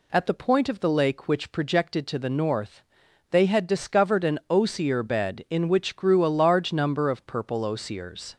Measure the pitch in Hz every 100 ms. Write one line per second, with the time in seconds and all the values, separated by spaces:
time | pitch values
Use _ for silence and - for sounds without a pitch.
0 | _ 175 - - - 262 277 214 170 151
1 | 139 139 - 147 - - 151 170 170 165
2 | 139 139 127 139 160 120 107 - _ _
3 | _ _ _ 175 190 214 180 196 - 202
4 | 196 208 170 151 _ 180 220 - 147 127
5 | 113 113 98 92 - 165 170 185 - -
6 | 190 185 160 156 160 180 170 156 147 143
7 | 147 123 - 120 113 117 107 110 - 98
8 | 87 78 -